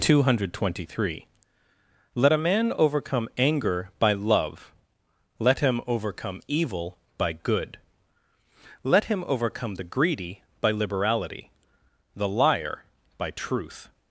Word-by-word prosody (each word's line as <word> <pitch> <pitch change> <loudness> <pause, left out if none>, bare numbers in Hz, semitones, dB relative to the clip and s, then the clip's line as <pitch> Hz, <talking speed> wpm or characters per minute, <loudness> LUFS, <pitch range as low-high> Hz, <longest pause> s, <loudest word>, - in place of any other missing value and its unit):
Two 150 -2 +6
hundred 115 -8 +2
twenty - - -3
three, - - -3 0.9
Let 140 +4 +6
a 155 - +6
man 195 +9 +2
overcome 140 -6 +1
anger 125 -10 +1
by 110 -2 +5
love, 105 +2 0 0.6
let 125 +4 +4
him 130 -4 +2
overcome 105 -5 -4
evil 95 - -2 0.2
by 80 - +1
good; 80 +1 -2 1.1
let 135 +11 +5
him 205 -5 -1
overcome 120 -4 -2
the 95 - -7
greedy 105 - -1 0.2
by - - +3
liberality, 105 +1 -1 0.6
the 100 0 -1
liar 100 - +1 0.3
by - - -3
truth! - - -6
115 Hz, 120 wpm, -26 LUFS, 100-145 Hz, 1.1 s, Two